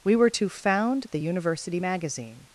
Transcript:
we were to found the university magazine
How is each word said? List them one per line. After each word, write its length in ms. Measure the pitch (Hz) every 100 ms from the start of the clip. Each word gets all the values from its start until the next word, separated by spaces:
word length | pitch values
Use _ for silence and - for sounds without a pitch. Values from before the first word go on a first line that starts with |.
we 120 | 196
were 160 | 226 233
to 180 | - 196
found 600 | - 208 196 226 269 -
the 80 | 151
university 600 | 156 180 170 160 - 175
magazine 680 | 185 185 160 - 113 120 -